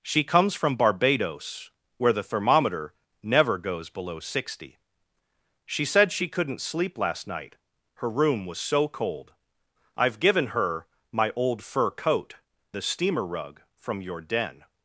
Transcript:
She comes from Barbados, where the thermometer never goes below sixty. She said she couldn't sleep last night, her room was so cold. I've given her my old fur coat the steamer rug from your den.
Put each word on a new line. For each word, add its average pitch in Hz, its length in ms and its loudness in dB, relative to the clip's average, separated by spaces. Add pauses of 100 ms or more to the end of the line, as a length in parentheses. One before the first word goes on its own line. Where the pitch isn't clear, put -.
She - 220 0
comes 185 320 4
from 143 200 0
Barbados, 107 960 0 (260)
where 123 160 4
the 101 100 0
thermometer 104 720 2 (280)
never 120 360 4
goes 87 320 -6
below 90 300 -8
sixty. - 580 -8 (880)
She - 200 -4
said 202 260 4
she 185 160 -4
couldn't 143 340 -4
sleep 180 360 -4
last 92 300 -2
night, 78 280 -10 (400)
her 120 140 -4
room 120 360 2
was 85 140 -8
so 147 280 0
cold. 87 460 -6 (600)
I've 117 240 0
given 175 280 4
her 92 400 -2 (240)
my 110 240 2
old 123 280 -2
fur 117 280 0
coat - 440 -2 (400)
the 101 80 -6
steamer 170 420 -2
rug 80 380 -8 (120)
from 101 280 -6
your 87 180 -6
den. 82 440 -4 (200)